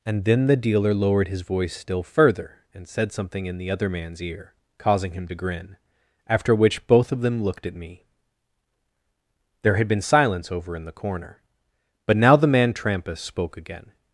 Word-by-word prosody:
And 105 -3 -4
then 120 +4 +3
the 140 - +6
dealer 105 -4 +1
lowered 100 -1 +1
his 95 -1 -7
voice 90 -1 -4
still 90 -1 -6
further 90 - +2 0.2
and 95 -2 -18
said 110 -2 -4
something 95 -2 -7
in 90 0 -8
the 90 +1 -8
other 100 +1 -2
man's 85 -1 -9
ear, 85 -2 -11 0.2
causing 95 -3 0
him 90 0 -11
to 90 0 -10
grin. 95 +2 -8 0.5
After 115 +1 +2
which 110 -1 +2
both 120 +2 +5
of 125 -3 -3
them 120 -2 -1
looked 95 -3 -5
at 90 0 -8
me. 85 +1 -16 1.6
There 105 -2 +3
had 115 +1 +1
been 105 -1 0
silence 95 - +2
over 85 -1 -7
in 80 -1 -11
the 80 - -13
corner; 90 0 -10 0.6
but 110 0 +4
now 125 +6 +9
the 155 +1 +4
man 125 -4 +4
Trampas 90 -7 -5
spoke - - -7
again. - - -16
100 Hz, 185 wpm, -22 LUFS, 90-110 Hz, 1.6 s, now